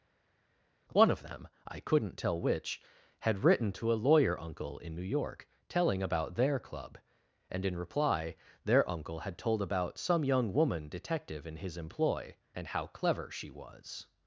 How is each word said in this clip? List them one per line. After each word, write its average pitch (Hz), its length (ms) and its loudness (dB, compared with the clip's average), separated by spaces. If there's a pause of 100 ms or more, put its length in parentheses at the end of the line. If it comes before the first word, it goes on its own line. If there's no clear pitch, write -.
(920)
One 208 180 8
of 92 120 0
them, - 260 -10 (180)
I - 140 -10
couldn't 123 380 2
tell 87 220 0
which, 98 420 -2 (380)
had 104 240 0
written 117 300 4
to 113 180 0
a - 20 4
lawyer 117 440 4
uncle 78 400 -6
in 82 180 -8
New 87 60 -4
York, 101 460 -4 (200)
telling 123 340 2
about 87 340 0
their 135 220 2
club, - 400 -10 (520)
and 95 140 -2
in 92 120 0
reply 87 600 0 (280)
their 120 260 4
uncle 80 300 -4
had 90 180 -6
told 110 240 0
about 90 360 -2
some 170 260 0
young 127 300 2
woman 98 340 2
detective 80 580 -6
in 80 120 -8
his 87 200 -6
employ 85 580 -2 (180)
and 90 140 -6
how 78 180 -2
clever 127 440 -2
she - 200 -10
was. 60 580 -14 (180)